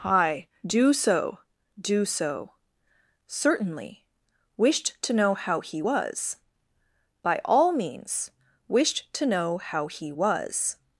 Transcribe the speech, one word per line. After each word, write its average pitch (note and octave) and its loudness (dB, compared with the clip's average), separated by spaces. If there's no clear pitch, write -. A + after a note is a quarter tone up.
"Hi; F3+ 2
do A#3+ 4
so, - 2
do G3+ 0
so. D3 -4
Certainly. E3+ -2
Wished - 2
to B3+ -2
know G3+ 4
how E3+ -2
he D#3 -8
was. - -4
By E3+ 0
all D4+ 4
means. - -6
Wished - 0
to - -4
know F3 0
how D#3 -4
he D#3 -10
was." - -2